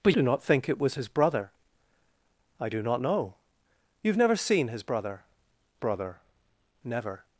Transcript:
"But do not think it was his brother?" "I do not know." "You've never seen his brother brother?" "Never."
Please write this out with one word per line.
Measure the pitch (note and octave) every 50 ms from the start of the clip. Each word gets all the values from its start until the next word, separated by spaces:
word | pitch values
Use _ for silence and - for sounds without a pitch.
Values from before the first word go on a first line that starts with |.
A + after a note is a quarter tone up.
| -
"But | G#3+
do | - A3
not | C#3 B2 C3 -
think | - - D#3 C3+ - -
it | - -
was | C#3 C3 -
his | D3 A#2+ G2+
brother?" | _ D3 D3 E3 C#3+ A2 G2+ - _ _ _ _ _ _ _ _ _ _ _ _ _ _ _ _ _ _ _ _ _ _
"I | A#2+ A2
do | A2 A2
not | G#2+ A#2 A#2+ B2
know." | B2+ C#3+ G3 G3+ B2 F#2 - _ _ _ _ _ _ _ _ _ _ _ _ _ -
"You've | G#3+ G3+
never | A3 A#3+ A3+ A3+
seen | F#3+ - - G#3+ F3 C#3 A2+
his | A#2 A2 -
brother | - B2 A2 G2 G2+ G2 F#2+ _ _ _ _ _ _ _ _ _ _ _
brother?" | _ - A2+ G2+ F#2 F#2+ F#2 F2 - _ _ _ _ _ _ _ _ _ _ _ _ -
"Never." | B2 A#2 A#2+ A2 G#2 F#2+ F#2+ - _ _